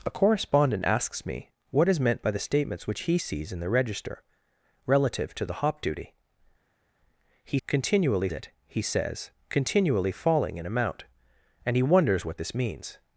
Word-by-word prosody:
A - - -3
correspondent 145 - +3
asks - - 0
me - - -8 0.2
what 155 +6 +4
is 190 -4 +3
meant 120 -3 +1
by 110 - +2
the 100 - -4
statements 145 +5 -2
which 105 - -3
he 175 0 +1
sees 75 - -5
in 90 - -7
the 85 +1 -4
Register, 120 -4 -1 0.6
relative 135 -2 +2
to - - -3
the - - -7
hop 150 +1 0
duty? 75 - -6 1.3
He 140 - -1
continually 135 - +2
it, 75 -5 -9 0.2
he - - -4
says, - - -3 0.2
continually 135 - +2
falling 155 - +1
in 85 - -8
amount; 115 +2 -2 0.6
and 125 - 0
he 125 - +4
wonders 135 - +4
what 80 - -7
this 80 - -6
means. 120 -3 -5
125 Hz, 165 wpm, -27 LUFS, 100-150 Hz, 1.3 s, what